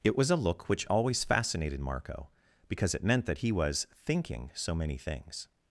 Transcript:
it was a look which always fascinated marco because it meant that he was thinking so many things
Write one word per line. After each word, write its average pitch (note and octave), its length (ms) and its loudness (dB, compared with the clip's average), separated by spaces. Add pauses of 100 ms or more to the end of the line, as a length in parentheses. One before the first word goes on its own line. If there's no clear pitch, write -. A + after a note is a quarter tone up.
it G#2+ 140 4
was C3+ 140 4
a F3+ 40 6
look F#2+ 320 0
which - 200 0
always A#2 360 2
fascinated D#2 560 0
marco C2+ 500 -6 (380)
because - 280 0
it - 80 -4
meant A#2+ 240 2
that D#2+ 120 -2
he A#2 120 0
was D#2 340 2 (180)
thinking C2 520 -2
so - 180 -4
many D#2 240 0
things - 500 -8 (240)